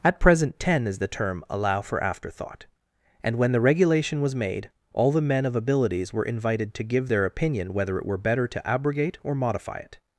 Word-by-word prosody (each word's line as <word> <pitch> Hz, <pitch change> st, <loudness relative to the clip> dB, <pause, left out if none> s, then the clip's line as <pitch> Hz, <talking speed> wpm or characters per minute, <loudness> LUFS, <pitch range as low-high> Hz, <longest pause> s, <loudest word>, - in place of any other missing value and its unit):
At 175 Hz, +2 st, +4 dB
present 160 Hz, -6 st, +5 dB
ten 160 Hz, -11 st, +2 dB
is 95 Hz, -1 st, -4 dB
the 95 Hz, -, -2 dB
term 95 Hz, -5 st, -4 dB
allow 100 Hz, -1 st, 0 dB
for -, -, -4 dB
afterthought; -, -, -7 dB, 0.6 s
and 115 Hz, +1 st, 0 dB
when 125 Hz, 0 st, +3 dB
the 120 Hz, -2 st, +3 dB
regulation 155 Hz, +2 st, +4 dB
was 140 Hz, -2 st, 0 dB
made, 110 Hz, -7 st, -4 dB, 0.2 s
all 120 Hz, +5 st, +4 dB
the 160 Hz, +2 st, +2 dB
men 135 Hz, -3 st, +1 dB
of 125 Hz, -2 st, -2 dB
abilities 115 Hz, -7 st, 0 dB
were 110 Hz, -, -2 dB
invited 110 Hz, -1 st, -2 dB
to 120 Hz, -, -6 dB
give 125 Hz, +3 st, -1 dB
their 105 Hz, -5 st, +3 dB
opinion 95 Hz, -, -3 dB
whether 95 Hz, -2 st, -1 dB
it -, -, -8 dB
were 100 Hz, -1 st, -2 dB
better 115 Hz, +5 st, +1 dB
to -, -, -8 dB
abrogate 145 Hz, +5 st, -1 dB
or 145 Hz, -, -3 dB
modify 120 Hz, -6 st, -3 dB
it. -, -, -15 dB
120 Hz, 205 wpm, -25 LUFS, 105-145 Hz, 0.6 s, present